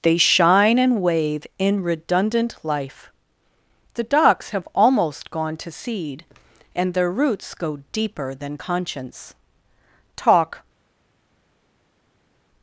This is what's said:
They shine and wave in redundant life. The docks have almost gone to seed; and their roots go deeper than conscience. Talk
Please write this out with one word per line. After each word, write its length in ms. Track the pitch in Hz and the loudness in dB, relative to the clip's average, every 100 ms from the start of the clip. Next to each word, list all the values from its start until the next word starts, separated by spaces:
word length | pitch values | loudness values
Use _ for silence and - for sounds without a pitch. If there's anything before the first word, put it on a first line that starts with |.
They 140 | 165 170 | 2 2
shine 600 | - - 170 190 214 240 | 2 4 6 6 4 4
and 220 | 254 233 | 2 2
wave 440 | 175 165 151 151 - - | 2 2 0 -4 -8 -2
in 240 | 190 202 | 0 0
redundant 720 | 175 165 - 180 208 233 233 - | -2 -4 0 0 2 0 -2 -6
life. 480 | 156 147 135 - - _ _ _ _ _ _ _ _ | -4 -4 -6 -12 -20 _ _ _ _ _ _ _ _
The 100 | - | -8
docks 460 | 233 285 294 190 - | 0 4 4 2 -4
have 180 | 202 - | -8 -4
almost 560 | - 233 254 160 139 - | 2 4 4 0 -4 -10
gone 280 | 160 156 160 | -6 -6 -6
to 140 | - | -10
seed; 540 | - - 220 151 135 - - _ _ _ | -10 -8 -6 -6 -10 -16 -20 _ _ _
and 220 | - 185 | -4 -2
their 160 | 180 180 | 0 0
roots 420 | 196 285 202 - | 0 0 0 -8
go 300 | - 160 147 - | -6 -6 -6 -8
deeper 420 | 214 220 - 135 | -6 -6 -4 -8
than 240 | 135 143 147 | -6 -8 -8
conscience. 800 | - 180 180 143 127 - - - _ _ _ _ _ _ _ - | -4 -4 -4 -8 -12 -14 -20 -20 _ _ _ _ _ _ _ -2
Talk 480 | 247 180 160 - _ _ _ _ _ _ _ _ _ _ _ _ _ _ _ _ _ _ _ _ | 4 4 2 -8 _ _ _ _ _ _ _ _ _ _ _ _ _ _ _ _ _ _ _ _